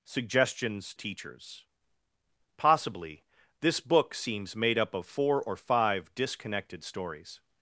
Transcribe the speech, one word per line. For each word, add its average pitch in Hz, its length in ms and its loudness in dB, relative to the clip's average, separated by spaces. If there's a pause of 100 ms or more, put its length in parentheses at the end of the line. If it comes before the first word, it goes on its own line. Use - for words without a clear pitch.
Suggestions 120 880 0
Teachers - 720 -12 (920)
Possibly 95 640 2 (360)
this 156 200 0
book 147 340 4
seems 101 420 -6
made 113 220 2
up 110 160 0
of 90 140 -6
four 143 340 2
or 98 140 -4
five 104 580 0
disconnected 101 720 -6
stories. 82 580 -10 (200)